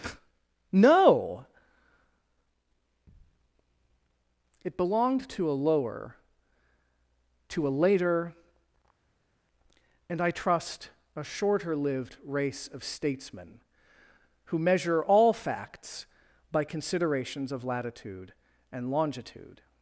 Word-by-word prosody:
No! 385 - +7 3.2
It - - -9
belonged 240 +8 +1
to 180 -6 -3
a - - 0
lower, 140 -2 -1 1.3
to 155 -4 -2
a - - 0
later, 170 +2 +2 1.7
and 175 0 -5
I 175 0 +2
trust 170 -1 -3 0.3
a 150 - -8
shorter 200 +1 -2
lived 135 -4 -4
race 140 0 -4
of 140 -5 -16
statesmen, 135 - -7 0.9
who 165 - -3
measure 170 -2 +2
all 215 +3 +6
facts - - -9 0.5
by 155 -2 +1
considerations 150 -3 -4
of 130 -2 -7
latitude 120 -7 -8 0.4
and 125 +1 -7
longitude. 140 -4 -5
155 Hz, 85 wpm, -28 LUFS, 135-180 Hz, 3.2 s, No